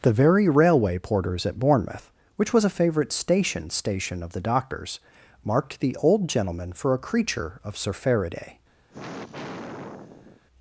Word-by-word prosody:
The 125 - +5
very 165 - +5
railway 145 - +5
porters 90 -2 -3
at - - -5
Bournemouth 135 -4 +1 0.3
(which 210 +4 -2
was 230 -2 +6
a 200 - +3
favourite 170 -4 0
station 170 - 0
station 95 -4 -4
of 85 +1 -12
the 90 - -7
doctor's) 130 +6 -3 0.5
marked - - -2
the 130 -3 -2
old 180 +2 +4
gentleman 90 - -3
for 130 +8 -1
a 130 - -3
creature 230 -1 -3
of - - -11
Sir - - -4
Faraday. - - -3
130 Hz, 140 wpm, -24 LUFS, -, 0.5 s, was